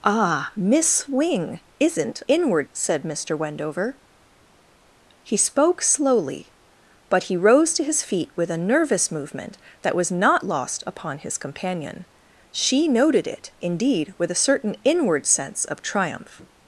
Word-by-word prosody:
'Ah, 205 -6 +1
Miss 260 - +3
Wing 280 +5 -2 0.2
isn't 320 +4 -1
inward' 325 +6 +2
said - - -1
Mister 160 -1 -5
Wendover. 155 - -6 1.2
He 215 - -3
spoke 320 - +3
slowly, 270 -6 +2 0.6
but 185 -1 +2
he 185 - -3
rose 260 - +6
to 335 -1 0
his 310 +1 +1
feet 185 -6 -4
with 170 0 -2
a 170 +1 -4
nervous 245 - +2
movement 155 +7 -10 0.2
that - - -1
was 180 0 0
not 280 - +3
lost - - -4
upon - - -9
his - - -5
companion: 180 +5 -8 0.5
she 280 +5 +2
noted 280 +2 +3
it 485 - -11
indeed 175 - -1
with 175 0 -2
a 180 - +3
certain 250 -7 0
inward 310 +7 +2
sense - - +3
of - - -8
triumph. - - -5
215 Hz, 140 wpm, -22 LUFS, 175-290 Hz, 1.2 s, rose